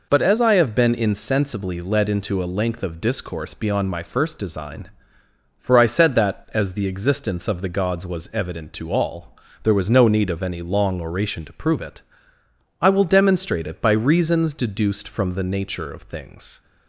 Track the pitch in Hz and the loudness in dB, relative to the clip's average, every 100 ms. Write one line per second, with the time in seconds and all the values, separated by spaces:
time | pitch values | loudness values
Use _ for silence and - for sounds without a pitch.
0 | _ 151 139 220 233 202 135 110 120 120 | _ 2 4 2 4 4 4 4 2 2
1 | 110 101 - 135 143 101 95 87 87 107 | 0 0 0 0 0 -2 -4 -4 0 0
2 | 104 104 - 98 90 92 117 110 90 82 | 2 0 0 -2 0 -2 -2 -2 -6 -2
3 | 110 - - 85 78 - 107 101 98 85 | -2 -2 -6 -8 -8 -4 -2 0 -2 -4
4 | 85 123 156 - 92 80 76 82 85 - | -4 -2 -2 -4 -6 -6 -10 -12 -14 -18
5 | _ _ _ _ _ _ - 123 117 - | _ _ _ _ _ _ 4 4 6 4
6 | 165 117 104 - - 113 98 92 98 95 | 4 4 0 -2 -6 -2 -2 -2 -4 0
7 | 117 135 - 87 - 90 92 92 92 90 | -2 0 -2 -4 -4 -4 -4 -2 -2 -4
8 | 87 85 - 113 87 82 76 - 80 110 | -6 -8 -6 -6 -4 -8 -10 -10 -4 -2
9 | 90 85 - - _ - 110 101 92 127 | -2 -6 -16 -20 _ -2 2 2 4 6
10 | 117 107 98 85 92 85 85 101 98 92 | 6 4 0 -2 -4 -6 -2 0 0 -2
11 | 82 90 104 - 78 - 156 151 76 - | -4 -4 -4 -6 -12 -6 -2 -2 -4 -14
12 | _ _ _ _ _ _ _ _ 175 196 | _ _ _ _ _ _ _ _ 2 4
13 | 185 190 196 190 - 85 78 78 113 107 | 4 4 4 2 0 -4 -4 -2 2 4
14 | 120 175 160 165 160 139 117 104 101 101 | 4 2 2 2 0 -2 -4 0 0 0
15 | - - 95 92 92 98 98 - 76 80 | -6 -4 -2 -2 -2 -4 -4 -6 -8 -10
16 | - 80 67 50 - - _ _ | -10 -12 -12 -18 -18 -18 _ _